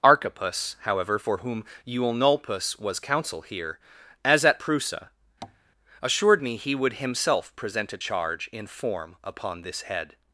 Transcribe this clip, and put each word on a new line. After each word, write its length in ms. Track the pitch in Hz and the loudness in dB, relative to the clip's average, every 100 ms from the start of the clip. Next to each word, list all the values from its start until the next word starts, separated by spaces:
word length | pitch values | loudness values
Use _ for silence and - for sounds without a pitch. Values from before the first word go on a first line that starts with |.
Archippus, 720 | 135 147 110 - 92 - - - | 10 8 4 -4 -4 -4 -6 -6
however, 380 | 110 98 92 104 | -2 -2 0 0
for 200 | - 101 | 0 -2
whom 280 | 123 113 107 - - | -4 -8 -10 -18 -8
Eulnolpus 920 | 123 120 117 135 143 - 98 - - | -2 0 4 4 4 0 -4 -4 -4
was 200 | 104 92 | -4 -4
counsel 420 | - 147 160 80 | -2 -2 -2 -10
here, 380 | - 95 82 82 _ - - - | -10 -8 -8 -10 _ -20 -20 -4
as 220 | 131 151 151 | 4 6 6
at 140 | - | 4
Prusa, 500 | - 151 - - - _ _ _ - _ _ _ _ - | 0 -2 -2 -8 -12 _ _ _ -18 _ _ _ _ -8
assured 400 | 127 - 208 196 | -2 2 6 4
me 160 | 131 113 | 4 -4
he 180 | 139 | -4
would 200 | 139 131 | 0 0
himself 600 | 113 131 123 - 110 - | 0 -4 -2 0 0 -2
present 380 | - 107 107 104 | -10 -6 -4 -6
a 60 | 101 | -8
charge 520 | - 95 82 82 - | -4 -2 -2 -4 -8
in 180 | 113 104 | -12 -12
form 500 | - 123 92 80 90 | -6 -4 -4 -8 -12
upon 400 | 98 - 104 87 | -14 -8 -8 -6
this 200 | 87 - | -8 -10
head. 340 | - 92 78 - _ | -6 -6 -6 -14 _